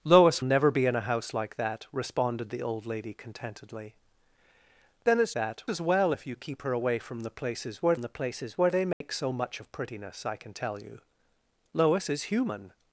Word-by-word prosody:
"Lois 170 -3 +9
never 135 +3 +5
be 130 -2 +3
in 125 - +3
a 120 - +2
house 120 -1 -2
like 110 -2 -4
that," 110 0 -3
responded 120 -3 -2
the 120 - -5
old 115 -1 -4
lady 110 -1 -6
contentedly. 110 -1 -12 1.1
"Then 235 0 +6
it's 230 -2 +3
that 110 -1 -3
as 190 -6 -2
well 180 +1 +4
if 145 - -3
you 125 - -6
keep 140 +1 -10
her 135 -2 -1
away 120 -1 +1
from 115 0 -10
the 115 0 -6
places 120 -4 -6
where 170 0 +5
the 120 0 -6
places 125 -4 -6
where 180 0 +5
they 185 +1 +2
make 145 -5 -5
so 130 -3 -1
much 125 0 -4
of - - -19
prettiness, - - -9
I - - -3
can - - -16
tell 105 -1 -5
you. 100 0 -15 0.7
Lois 160 +1 +4
is 145 - -1
human." 205 - -2
125 Hz, 200 wpm, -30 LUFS, 115-155 Hz, 1.1 s, Lois